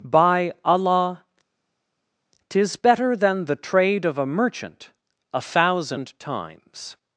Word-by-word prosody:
By 175 +5 +3
Allah, 180 0 +1 1.2
'tis 200 -1 0
better 245 +1 +3
than 190 -4 +1
the 145 -1 -2
trade 190 +2 +1
of 155 -4 -1
a 140 - -1
merchant 225 - -4 0.4
a - - -2
thousand 170 -7 -1
times!" - - -11
180 Hz, 110 wpm, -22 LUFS, 170-195 Hz, 1.2 s, By